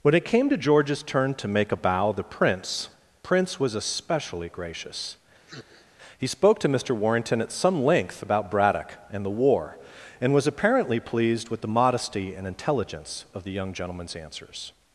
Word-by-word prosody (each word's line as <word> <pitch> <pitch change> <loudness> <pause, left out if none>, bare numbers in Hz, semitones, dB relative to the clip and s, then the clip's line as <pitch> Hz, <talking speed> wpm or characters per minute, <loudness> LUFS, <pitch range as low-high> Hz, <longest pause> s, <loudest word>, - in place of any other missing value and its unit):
When 145 +2 +6
it 170 - +4
came 250 +5 +3
to 285 - +3
George's 150 - +3
turn 135 -2 0
to 120 - -7
make 105 0 +1
a - - +2
bow, 95 +3 +1
the - - -5
Prince - - -1 0.3
Prince 185 -2 +1
was 130 -5 0
especially 85 -4 -3
gracious; 85 -1 -9 1.0
he 130 - -2
spoke 200 - +4
to 160 - +1
Mister 130 -1 0
Warrington 115 +1 +1
at 115 - -5
some 175 +4 +2
length 90 -10 +2
about 105 0 -1
Braddock 100 -1 +1
and 100 0 -7
the 95 - -3
war, 130 +6 +2 0.4
and 125 +3 +3
was 145 - +4
apparently 205 - +2
pleased 115 -1 -1
with 115 - -6
the 120 - -7
modesty 120 -4 +1
and 95 0 -10
intelligence 95 - -4
of - - -11
the 95 - -9
young 95 -1 -6
gentleman's 90 -1 -9
answers. 80 -3 -12
115 Hz, 175 wpm, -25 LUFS, 100-140 Hz, 1.0 s, When